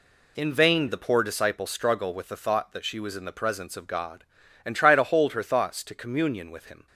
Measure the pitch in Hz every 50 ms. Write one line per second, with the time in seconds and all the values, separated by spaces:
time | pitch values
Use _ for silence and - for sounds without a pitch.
0 | _ _ _ _ _ _ _ - 151 151 139 151 156 165 170 165 151 120 104 98
1 | - - 123 117 113 104 - - 107 104 101 - 98 - - - - 117 117 98
2 | 101 92 87 92 87 - 104 - - 113 107 107 - _ _ 95 - - - 110
3 | 107 104 95 98 92 90 - - 113 110 104 92 90 85 - 95 85 - 90 85
4 | 85 82 82 85 _ _ _ _ _ _ _ _ _ 117 117 - 160 151 151 135
5 | 123 - 131 160 151 135 - 117 101 - 131 123 104 90 - - - - - -
6 | - 117 123 147 160 151 123 95 85 82 82 82 - - - - - _ _